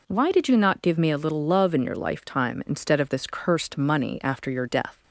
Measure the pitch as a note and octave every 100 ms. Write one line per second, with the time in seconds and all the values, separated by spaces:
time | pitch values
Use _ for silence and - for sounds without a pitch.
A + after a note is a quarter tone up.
0 | _ F#3+ D4+ F#4 C#4+ A#3+ G3+ - F3+ E3
1 | D#3+ D3 D#3 D3+ D3+ F#3 F#3+ D#3 B2 F#2
2 | E2+ - - C3+ A#2+ B2 - C#3+ - D3
3 | C#3 C3 - - - E3 - - C#3+ D3+
4 | A#2+ A#2+ C3+ C3 - B2+ B2 C3 - -
5 | _